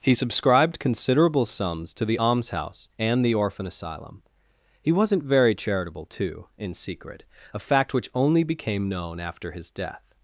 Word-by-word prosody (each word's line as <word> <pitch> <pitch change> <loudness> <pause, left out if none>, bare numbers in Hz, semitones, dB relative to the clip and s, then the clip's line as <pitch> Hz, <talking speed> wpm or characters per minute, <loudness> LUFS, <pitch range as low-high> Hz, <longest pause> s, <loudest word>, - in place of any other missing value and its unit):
He 130 -2 +5
subscribed 130 +5 +4
considerable 135 +3 +3
sums 85 -6 -4
to 115 - -3
the 115 +1 0
almshouse 120 +1 -1
and 120 +3 +2
the 120 - +3
orphan 100 -2 -1
asylum; 80 -4 -10 0.6
he 155 - +2
wasn't 200 -1 +2
very 130 -5 +5
charitable, 95 -4 -4
too, - - -7
in - - -7
secret, - - -9 0.3
a - - -6
fact 135 -1 +2
which 130 - -1
only 150 +6 +4
became 110 -12 -3
known 85 -3 -6
after 85 0 -8
his - - -13
death. - - -9
120 Hz, 160 wpm, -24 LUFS, 100-135 Hz, 0.6 s, He